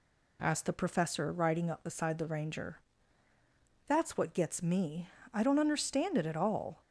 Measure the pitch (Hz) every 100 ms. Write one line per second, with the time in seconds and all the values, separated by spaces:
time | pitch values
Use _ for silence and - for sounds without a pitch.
0 | _ _ _ _ - 160 - 170 180 -
1 | 170 - 160 170 165 160 170 156 170 -
2 | 165 160 165 151 156 - - 160 _ _
3 | _ _ _ _ _ _ _ _ - 294
4 | 330 - 160 - 156 - 170 180 165 160
5 | 170 - - 208 233 285 302 294 - 269
6 | 311 269 156 160 202 185 - - _